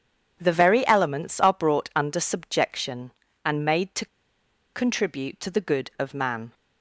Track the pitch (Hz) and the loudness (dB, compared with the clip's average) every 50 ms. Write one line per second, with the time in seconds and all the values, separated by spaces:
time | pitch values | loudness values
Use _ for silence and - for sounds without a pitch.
0 | _ _ _ _ _ _ _ _ 170 180 170 170 175 180 208 254 262 - 220 202 | _ _ _ _ _ _ _ _ 0 0 4 6 6 6 6 4 4 4 4 4
1 | 180 147 139 143 - - - - - 190 190 _ 165 156 147 143 - - _ 156 | 4 2 -2 -6 -6 -8 -2 2 4 2 4 _ 2 2 2 2 0 -2 _ -2
2 | 147 147 147 170 - - - 180 160 _ - 160 139 - - - - - 127 123 | -2 -2 -2 -4 -4 -4 -6 -6 -6 _ 0 0 0 0 -2 -10 -8 -8 -8 -10
3 | 123 123 _ _ _ _ _ _ _ 156 151 147 147 151 156 170 196 185 _ - | -12 -14 _ _ _ _ _ _ _ -2 -2 0 0 0 0 0 -2 -4 _ -10
4 | 220 _ _ _ _ _ _ _ _ _ _ _ _ _ _ - 247 247 233 - | -10 _ _ _ _ _ _ _ _ _ _ _ _ _ _ -2 -2 -2 0 0
5 | 214 165 - 143 135 131 - _ - 190 170 214 185 - 151 135 127 - _ - | -2 -2 -2 -6 -8 -8 -8 _ -10 -4 -4 -4 0 0 -2 -2 -2 -8 _ -6
6 | 139 135 - 139 131 127 120 110 113 117 _ _ _ _ _ _ | -6 -6 -4 -4 -4 -4 -4 -6 -8 -12 _ _ _ _ _ _